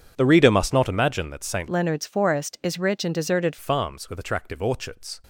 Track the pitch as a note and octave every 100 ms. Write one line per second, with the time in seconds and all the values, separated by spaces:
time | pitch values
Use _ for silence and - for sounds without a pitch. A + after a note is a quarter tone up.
0 | _ - C3 E3 C#3 G2+ - C3 B2 F#2+
1 | C#3 B2 D2+ C#2+ - G2 E2 F3 E3+ D3+
2 | - G3+ G3 D3 D3 - F3 F3 F#3+ G3+
3 | F3 E3 D#3 F3+ E3+ - - C#3+ F2 C2+
4 | - F2 - F#2 - E2 G#2 B2+ - -
5 | - -